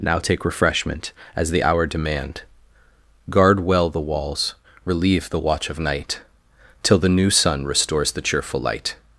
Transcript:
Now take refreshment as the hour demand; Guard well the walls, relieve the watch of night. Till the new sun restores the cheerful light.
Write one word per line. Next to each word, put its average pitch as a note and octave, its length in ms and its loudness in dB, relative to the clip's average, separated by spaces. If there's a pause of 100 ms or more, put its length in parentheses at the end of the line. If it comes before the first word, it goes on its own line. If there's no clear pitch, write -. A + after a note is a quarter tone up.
Now E2 140 0
take E2+ 260 0
refreshment D#2+ 680 -2 (240)
as D#2+ 160 -2
the D#2+ 120 0
hour E2 240 2
demand; D2+ 560 -4 (880)
Guard F#2+ 300 6
well F2 300 2
the D#2 100 -4
walls, D2+ 560 -4 (300)
relieve F2+ 420 2
the E2+ 100 -4
watch D#2 320 -2
of D2+ 80 -8
night. D2 420 -4 (640)
Till G2 160 4
the F#2 120 4
new F#2+ 200 4
sun C#2+ 360 0
restores D2 460 0
the - 100 -8
cheerful - 400 -4
light. A1+ 340 -6 (220)